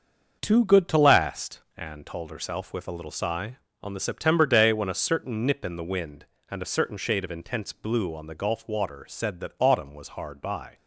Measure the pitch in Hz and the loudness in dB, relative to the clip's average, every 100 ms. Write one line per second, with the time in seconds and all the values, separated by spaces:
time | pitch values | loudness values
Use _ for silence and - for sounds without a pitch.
0 | _ _ _ _ - 226 202 196 175 156 | _ _ _ _ 2 4 8 6 6 6
1 | 147 107 76 - - - _ - 82 76 | 8 8 4 -6 -12 -14 _ -14 -12 -12
2 | 71 90 80 80 - 87 90 92 90 87 | -10 -8 -8 -8 -6 -6 -6 -8 -6 -8
3 | 80 - 92 85 104 127 _ _ 101 98 | -8 -4 -4 -2 -6 -10 _ _ -10 -6
4 | - 110 160 165 147 117 110 107 95 90 | -6 -2 2 4 6 6 6 4 0 -2
5 | - 165 131 110 123 139 92 85 85 92 | 0 0 0 -2 0 0 -4 -6 -2 -2
6 | 85 92 - _ _ 98 90 - 151 104 | -4 -10 -20 _ _ -8 -4 -2 -2 -4
7 | - 104 90 85 - 117 104 - 110 117 | -2 -2 -2 -8 -6 -6 -6 -8 -2 0
8 | 92 80 78 80 101 113 - 107 98 71 | 0 -4 -10 -4 -2 -2 -4 -2 -2 -4
9 | - - 110 90 87 _ 131 127 71 73 | -16 -6 -6 -4 -10 _ 2 2 -2 -14
10 | 71 - 78 71 95 95 64 60 | -12 -8 -8 -6 -6 -6 -8 _